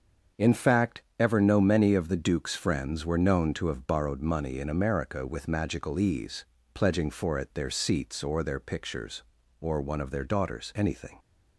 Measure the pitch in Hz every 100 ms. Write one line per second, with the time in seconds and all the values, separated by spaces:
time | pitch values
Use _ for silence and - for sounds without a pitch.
0 | _ _ _ - 110 120 135 120 120 -
1 | _ - 113 110 101 104 98 107 101 98
2 | 80 90 80 85 - - 98 71 67 80
3 | 80 85 92 92 78 71 85 67 - 78
4 | 73 69 78 80 69 65 71 82 104 95
5 | 67 69 65 76 - 80 80 85 78 76
6 | 101 69 52 - - _ _ - 98 85
7 | 76 - 90 71 69 - 67 - - 82
8 | 62 - 71 78 76 67 - 85 - 64
9 | 53 - _ _ _ _ 80 78 69 76
10 | 67 69 67 104 85 57 - - 101 64
11 | - - _ _ _